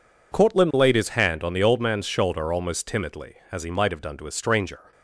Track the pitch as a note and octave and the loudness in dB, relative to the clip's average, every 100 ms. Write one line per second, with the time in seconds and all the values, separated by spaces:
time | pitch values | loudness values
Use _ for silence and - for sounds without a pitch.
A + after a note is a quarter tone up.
0 | _ _ _ - G#3+ F#3+ F3 C3+ C3 A#2 | _ _ _ 2 4 4 4 4 4 4
1 | G2+ - F#2+ D#2+ E2+ F2+ G#2 B2 A#2 G#2 | 0 0 0 0 -4 2 2 2 0 -2
2 | G2 - F#2+ D#2+ D#2 F2 F2+ G2 - A2+ | -4 0 0 0 -2 -2 -2 -6 -6 -6
3 | D#2 D#2+ B1 - _ F#2 E2+ F2 G2+ E2 | -6 -10 -16 -18 _ -10 -6 -2 -2 -2
4 | F2 C#2+ D2+ - - A2 F2+ - - _ | -10 -10 -10 -6 0 0 -2 -10 -20 _